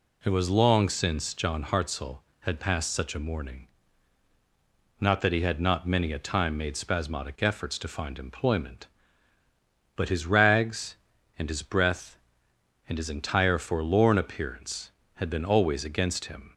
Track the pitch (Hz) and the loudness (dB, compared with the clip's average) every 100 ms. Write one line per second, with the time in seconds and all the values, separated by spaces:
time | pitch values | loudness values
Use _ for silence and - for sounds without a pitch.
0 | _ _ 104 95 90 101 120 110 98 - | _ _ 0 0 2 4 6 6 4 0
1 | 90 78 - - 87 80 73 98 85 - | -2 -2 -4 -4 -2 -2 0 -2 -2 -6
2 | 67 65 _ _ - 82 98 85 - - | -8 -12 _ _ -6 -4 -2 -2 -2 -4
3 | 82 82 76 80 69 64 - _ _ _ | -6 -6 -6 -6 -8 -12 -18 _ _ _
4 | _ _ _ _ _ _ _ _ _ _ | _ _ _ _ _ _ _ _ _ _
5 | 98 95 95 85 87 78 90 87 90 90 | 0 2 2 2 0 0 0 0 0 0
6 | 82 71 - 101 82 76 76 71 - 87 | 0 -4 -4 -2 0 -2 -4 -6 -4 -4
7 | 78 76 67 - 104 104 - - - - | -2 -6 -8 -2 -2 -2 -8 -8 -8 -8
8 | 76 67 65 - 127 101 69 67 - _ | -8 -10 -14 -2 0 0 -2 -14 -20 _
9 | _ _ _ _ _ _ _ _ _ - | _ _ _ _ _ _ _ _ _ -4
10 | 90 90 80 104 107 107 113 110 - - | -2 -2 2 6 6 6 2 -6 -12 -16
11 | _ _ _ - 76 78 - 98 90 90 | _ _ _ -8 -4 -4 -2 2 2 2
12 | - - _ _ _ _ _ _ - 80 | -10 -20 _ _ _ _ _ _ -8 -6
13 | 80 73 - 98 92 85 - 82 80 98 | -6 -8 0 2 4 2 -2 -4 2 4
14 | 113 104 - - 69 58 - - - _ | 6 4 0 -6 -8 -8 -12 -12 -12 _
15 | _ - 87 82 85 107 85 69 80 73 | _ -8 -4 -4 4 4 4 0 -4 0
16 | 92 - - 69 64 | 0 -2 -8 -14 -16